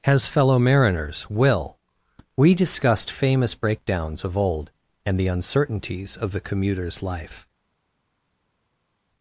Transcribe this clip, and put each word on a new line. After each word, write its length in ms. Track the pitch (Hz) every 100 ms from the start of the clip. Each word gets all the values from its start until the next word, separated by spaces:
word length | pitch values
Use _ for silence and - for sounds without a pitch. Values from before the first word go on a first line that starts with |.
Has 220 | - 135 -
fellow 300 | 156 135 127
mariners 720 | 123 139 120 87 76 - -
will, 480 | 104 135 98 69 - _ _ _ - _
we 200 | - 151
discussed 560 | 180 185 - 127 107 -
famous 420 | - 135 131 123
breakdowns 720 | - 107 110 - 90 80 80
of 100 | 95
old 360 | 92 98 78 76 _ _ _
and 140 | - 92
the 80 | 92
uncertainties 920 | 90 - 135 147 107 - 90 98 -
of 160 | 107
the 80 | 92
commuter's 640 | - 101 98 95 87 -
life. 440 | 95 87 80 - _ _ _ _ _ _ _ _ _ _ _ _ _ _ _ _ _ _